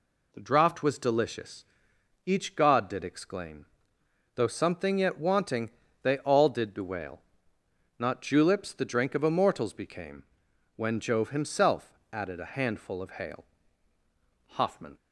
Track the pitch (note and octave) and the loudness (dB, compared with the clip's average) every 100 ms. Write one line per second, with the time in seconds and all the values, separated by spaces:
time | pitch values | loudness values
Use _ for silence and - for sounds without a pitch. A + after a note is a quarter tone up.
0 | _ _ _ - G2+ C#3+ E3 E3 D3+ - | _ _ _ -20 2 4 4 2 -2 0
1 | B2 A2+ A2 - - - _ _ _ _ | 0 0 -2 -6 -14 -20 _ _ _ _
2 | _ _ - F#3+ - - D3+ B2+ G2 G2 | _ _ -2 -2 -2 2 6 6 2 -8
3 | F2 - - F#2 E2 D2+ D2 _ _ _ | -8 -12 -12 -10 -10 -14 -20 _ _ _
4 | _ _ _ - A#2 - E3 F3 G3 G3 | _ _ _ -2 -2 2 0 0 0 0
5 | F#3+ - E3 G3+ - B2 A2+ _ _ _ | 0 0 0 0 0 -4 -6 _ _ _
6 | C3 C3+ C#3 C#3 C#3+ A#2 G#2+ F#2+ F2+ F2+ | 0 0 4 6 6 4 -4 -4 -6 -6
7 | D2 C2+ _ _ _ _ _ _ _ _ | -8 -14 _ _ _ _ _ _ _ _
8 | A#2+ B2 - C#3 D#3+ G3+ - - B2 B2 | -4 -2 2 4 6 2 -2 -8 -2 0
9 | C3 C#3+ D#3 E3 G3 - G#2+ - G2 - | 0 0 0 4 2 2 -6 -6 -12 -12
10 | D#2+ C#2+ _ _ _ _ _ - A2 A2+ | -14 -16 _ _ _ _ _ -4 -2 -2
11 | A2 A2+ G#2+ C#3+ D3 - F#3 D#2+ - _ | 0 0 0 -4 -4 2 2 2 -6 _
12 | _ A2 F#2 F2 E2 C3+ B2+ G#2 - F#2 | _ -10 -8 -8 -8 -4 -4 -4 -8 -8
13 | F#2 - E2+ - - _ _ _ _ _ | -8 -10 -10 -12 -20 _ _ _ _ _
14 | _ _ _ _ _ - A#2+ - D2 C#2 | _ _ _ _ _ -2 -2 -2 -18 -18
15 | _ | _